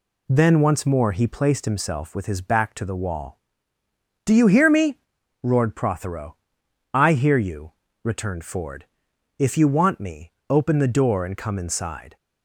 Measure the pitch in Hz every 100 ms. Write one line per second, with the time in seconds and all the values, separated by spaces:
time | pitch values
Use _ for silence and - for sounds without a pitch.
0 | _ _ - 131 165 160 151 147 139 135
1 | 110 90 117 - 143 135 - 104 - 76
2 | 78 98 95 95 90 113 110 - 95 92
3 | 92 80 65 _ _ _ _ _ _ _
4 | _ _ - 220 226 214 320 311 311 254
5 | _ _ _ _ 123 123 113 - 113 90
6 | 95 82 73 _ _ _ _ _ _ 131
7 | 151 147 147 139 98 78 78 _ _ _
8 | 117 107 107 87 - 95 78 69 - _
9 | _ _ _ _ 135 160 151 143 190 -
10 | 98 78 82 _ _ 143 156 151 135 127
11 | 131 98 90 95 110 101 87 - 87 67
12 | 64 _ _ _